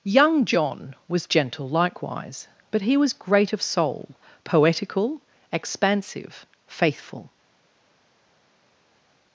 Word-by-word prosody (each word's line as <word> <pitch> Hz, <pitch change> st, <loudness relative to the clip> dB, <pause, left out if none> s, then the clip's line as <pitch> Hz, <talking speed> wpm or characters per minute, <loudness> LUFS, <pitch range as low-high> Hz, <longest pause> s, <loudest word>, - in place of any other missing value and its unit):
Young 280 Hz, +6 st, +5 dB
John 135 Hz, -6 st, -1 dB
was 175 Hz, -1 st, -3 dB
gentle 140 Hz, -3 st, 0 dB
likewise. 170 Hz, +4 st, -3 dB, 0.2 s
But 215 Hz, -, 0 dB
he 255 Hz, +8 st, +2 dB
was 285 Hz, -3 st, +3 dB
great 205 Hz, +1 st, +2 dB
of 210 Hz, -, -3 dB
soul. -, -, -2 dB, 0.3 s
Poetical, 195 Hz, -, +1 dB, 0.3 s
expansive, 200 Hz, 0 st, -3 dB, 0.2 s
faithful. -, -, -3 dB
195 Hz, 90 wpm, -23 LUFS, 165-220 Hz, 0.3 s, Young